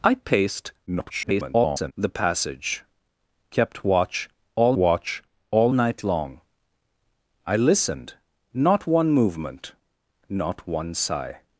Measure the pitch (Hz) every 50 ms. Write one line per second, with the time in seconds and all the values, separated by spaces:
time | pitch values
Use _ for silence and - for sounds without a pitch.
0 | - 214 262 - _ - 131 101 98 98 - - _ - _ _ _ - 90 87
1 | - - - - - - 98 101 - 65 - 117 120 76 71 - - 69 - -
2 | 101 98 _ - 104 87 85 - - 78 69 65 - - - - _ _ _ _
3 | _ _ _ _ _ _ _ _ _ _ - - 117 - - - - 98 95 90
4 | 90 - - - - - _ _ _ _ _ 113 117 123 131 95 92 87 85 87
5 | _ - - - _ _ _ _ _ _ - 110 113 123 135 127 120 117 117 -
6 | - 101 90 80 73 67 65 - _ _ _ _ _ _ _ _ _ _ _ _
7 | _ _ _ _ _ _ _ _ _ - 101 110 120 143 196 202 - - 80 65
8 | 60 - - _ _ _ _ _ _ _ - 123 139 170 202 202 - 170 160 165
9 | 160 160 151 135 117 98 82 80 80 69 65 - - - _ _ _ _ _ _
10 | _ _ _ _ _ _ 101 98 85 80 90 - - 90 82 78 82 85 82 -
11 | - - 82 71 65 62 65 - _ _ _